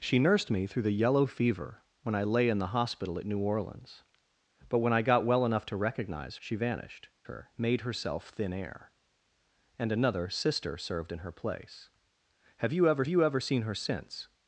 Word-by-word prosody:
She 130 Hz, -, +3 dB
nursed 180 Hz, +11 st, +5 dB
me 95 Hz, -5 st, +1 dB
through 100 Hz, +5 st, -3 dB
the 105 Hz, -2 st, 0 dB
yellow 135 Hz, +5 st, +5 dB
fever, 120 Hz, -2 st, -2 dB, 0.2 s
when 110 Hz, -, -2 dB
I 100 Hz, -, 0 dB
lay 120 Hz, +3 st, +3 dB
in 110 Hz, -, +2 dB
the 95 Hz, -1 st, -3 dB
hospital 100 Hz, -7 st, -2 dB
at -, -, -9 dB
New 105 Hz, 0 st, -2 dB
Orleans, 105 Hz, 0 st, -4 dB, 0.7 s
but 120 Hz, -, +2 dB
when 120 Hz, 0 st, +3 dB
I 115 Hz, 0 st, +4 dB
got 120 Hz, -1 st, +5 dB
well 125 Hz, +1 st, +5 dB
enough 110 Hz, -2 st, +1 dB
to 110 Hz, -, -5 dB
recognize 100 Hz, -, -4 dB
she -, -, -6 dB
vanished 115 Hz, -1 st, -5 dB
her -, -, -14 dB
made 120 Hz, 0 st, +1 dB
herself 120 Hz, -4 st, -5 dB
'thin 100 Hz, -4 st, -4 dB
air,' 95 Hz, -1 st, -10 dB, 0.8 s
and 115 Hz, -1 st, -2 dB
another 110 Hz, -6 st, +1 dB
Sister 150 Hz, +10 st, -1 dB
served 85 Hz, -3 st, -6 dB
in 85 Hz, -1 st, -8 dB
her -, -, -9 dB
place." -, -, -8 dB, 0.7 s
"Have -, -, 0 dB
you 175 Hz, +1 st, +5 dB
ever 155 Hz, -4 st, +4 dB
you 170 Hz, +2 st, +4 dB
ever 150 Hz, -4 st, +3 dB
seen 130 Hz, -1 st, 0 dB
her 110 Hz, -2 st, -4 dB
since?" -, -, -5 dB
115 Hz, 190 wpm, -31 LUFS, 100-125 Hz, 0.8 s, nursed